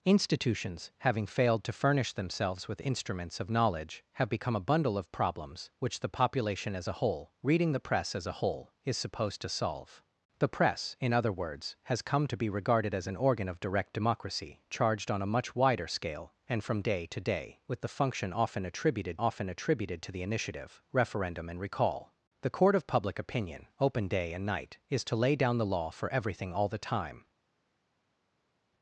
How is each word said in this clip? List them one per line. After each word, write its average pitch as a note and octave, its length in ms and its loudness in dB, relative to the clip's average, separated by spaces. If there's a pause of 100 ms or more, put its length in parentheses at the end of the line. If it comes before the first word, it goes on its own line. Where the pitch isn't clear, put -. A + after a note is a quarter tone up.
Institutions, B2+ 920 2
having A2 300 2
failed A#2 360 4
to - 80 -4
furnish C#3 420 2
themselves F#2+ 540 -2
with G#2+ 140 -6
instruments F#2 580 -4
of G2 120 -4
knowledge, G2 520 2 (100)
have B2 160 0
become A#2 260 0
a F#2+ 120 -2
bundle C#3 300 2
of F#2+ 140 -4
"problems," E2 640 -2
which - 220 -2
the A2+ 100 -2
population A2 680 0
as F#2 120 -4
a G2 80 -2
whole, G2 380 -2 (100)
reading E3 300 4
the C3 120 -2
press G2 320 0
as F2+ 100 -4
a - 140 -4
whole, F2+ 300 -2 (120)
is B2+ 140 -2
supposed - 460 -4
to F#2+ 80 -6
solve. D2 520 -4 (360)
The C#3+ 100 4
press, - 520 0
in B2 120 2
other A#2 220 2
words, D#2+ 480 -6
has - 180 -2
come D3 280 0
to G#2+ 100 -4
be A2+ 100 0
regarded G#2 460 2
as F#2+ 140 -2
an F#2+ 100 -4
organ A#2 280 2
of F2+ 140 -6
direct F#2+ 320 0
democracy, - 760 -2
charged A2 400 0
on G2+ 100 0
a G2 120 -2
much A#2+ 220 0
wider A#2+ 340 2
scale, D#2 440 -6 (160)
and A2+ 160 -2
from A2 160 0
day F#2+ 280 0
to - 120 -8
day, F2+ 480 -4
with B2+ 140 -4
the - 140 -8
function B2 360 0
often G#2+ 320 0
attributed F2+ 560 -2
often A2 320 0
attributed F#2 560 -2
to - 100 -10
the F#2 100 -6
initiative, F2+ 600 -4 (100)
referendum, F2+ 560 0
and E2+ 120 -8
recall. G2 520 0 (280)
The C3 100 -2
Court F#3+ 240 6
of F#3 140 0
Public G2+ 320 0
Opinion, E2+ 480 -6 (100)
open B2+ 300 2
day F2 240 0
and F2+ 120 -4
night, F#2 340 -4 (120)
is B2+ 140 0
to - 120 -2
lay B2+ 200 4
down A#2+ 220 2
the A2+ 80 2
law E2+ 260 0
for - 200 -4
everything G2+ 400 -2
all G2+ 160 2
the A2 80 -2
time. D#2+ 480 -4 (1600)